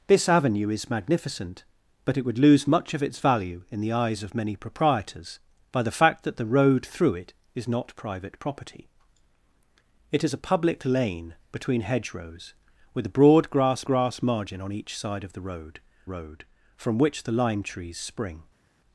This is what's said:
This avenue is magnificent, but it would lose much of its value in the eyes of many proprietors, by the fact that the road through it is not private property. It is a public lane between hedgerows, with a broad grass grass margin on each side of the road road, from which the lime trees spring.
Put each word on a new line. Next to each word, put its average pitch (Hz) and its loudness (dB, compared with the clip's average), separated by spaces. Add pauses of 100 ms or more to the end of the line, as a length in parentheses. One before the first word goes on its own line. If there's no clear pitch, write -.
This 196 6
avenue 120 2
is 107 -6
magnificent, 110 -4 (420)
but 131 0
it 123 -4
would 117 -2
lose 143 8
much 160 0
of 143 -4
its - -6
value 92 0
in 107 -6
the 110 -2
eyes 113 -2
of 98 -12
many 107 -4
proprietors, 117 -4 (320)
by 127 0
the 113 -2
fact - 4
that 151 -6
the 120 -4
road 135 4
through 139 0
it 87 -14 (220)
is 120 -8
not 120 -4
private 95 -10
property. - -10 (1200)
It 147 0
is 147 0
a - -10
public 170 0
lane 104 -2 (160)
between 120 -2
hedgerows, 92 -8 (400)
with 120 -6
a 98 -10
broad 147 8
grass 131 0
grass 127 0
margin 104 -2
on 98 -8
each 107 -10
side 101 -8
of 92 -14
the - -12
road 85 -12 (240)
road, 80 -12 (320)
from 110 -2
which 147 0
the 117 -4
lime 113 0
trees 85 -12
spring. 82 -10 (500)